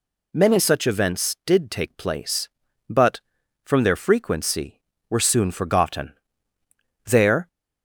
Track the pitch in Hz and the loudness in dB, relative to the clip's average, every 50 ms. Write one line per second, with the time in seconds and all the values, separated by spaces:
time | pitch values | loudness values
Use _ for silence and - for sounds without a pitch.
0 | _ _ _ _ _ _ - 147 185 220 226 190 - - 156 - - 127 104 98 | _ _ _ _ _ _ 0 2 4 4 4 2 2 2 0 0 0 -2 0 0
1 | 104 92 87 - - - - _ _ - 175 196 151 117 - - 82 - _ - | 0 -2 -2 -4 -6 -6 -8 _ _ 0 0 0 0 -4 -8 -8 -8 -8 _ -8
2 | - 95 80 73 - - - - - _ _ _ _ _ _ _ _ - 117 131 | -6 -6 -6 -6 -6 -6 -6 -6 -8 _ _ _ _ _ _ _ _ -4 2 2
3 | 123 113 - - _ _ _ _ _ _ _ _ _ - 143 135 120 101 87 - | 2 2 2 -4 _ _ _ _ _ _ _ _ _ -2 0 2 4 2 2 0
4 | - - 214 240 - - 92 78 - - - 82 71 71 _ _ _ _ _ _ | 2 2 2 2 2 -4 -6 -4 -4 -6 -6 -6 -8 -10 _ _ _ _ _ _
5 | _ _ 117 117 - - - 120 101 90 85 - 95 82 98 92 85 76 - - | _ _ -4 -2 -2 0 0 0 0 -2 -4 -6 -6 -2 0 0 0 0 -4 -12
6 | 71 71 _ _ _ _ _ _ _ _ _ _ _ _ _ _ _ _ _ _ | -12 -14 _ _ _ _ _ _ _ _ _ _ _ _ _ _ _ _ _ _
7 | _ - 120 117 104 104 110 156 180 _ _ _ _ _ _ _ | _ 0 2 4 4 4 2 0 -4 _ _ _ _ _ _ _